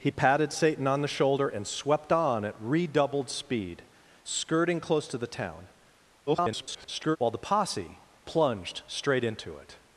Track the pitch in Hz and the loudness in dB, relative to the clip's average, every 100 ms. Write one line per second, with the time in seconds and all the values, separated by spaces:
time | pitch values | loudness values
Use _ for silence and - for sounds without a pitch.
0 | 143 - 151 147 147 - 156 147 135 139 | 0 4 4 4 2 4 2 4 0 2
1 | 143 - 135 139 139 104 101 - 139 151 | 0 2 4 4 0 -2 -6 -6 0 0
2 | - 165 156 113 104 - 110 156 175 147 | 2 2 4 0 -2 -6 -2 0 2 2
3 | 139 143 123 - - 120 92 85 - - | 2 0 -4 -8 -4 -4 -4 -10 -16 -20
4 | - - - - - 160 170 170 - 156 | -20 -20 -8 -6 0 2 2 0 2 0
5 | - 127 120 - 98 80 92 - _ _ | 0 -6 -6 -6 -6 -8 -18 -20 _ _
6 | _ _ - 165 175 - - - - - | _ _ -2 0 0 -2 -10 -14 -10 -4
7 | 156 160 117 - - 208 185 - 80 - | -2 0 0 -2 0 0 0 -4 -8 -14
8 | - _ - 165 147 104 87 - - - | -20 _ -4 2 2 2 -8 -12 -10 -4
9 | - 127 117 110 - 73 - - _ | 0 2 0 -4 -12 -14 -16 -20 _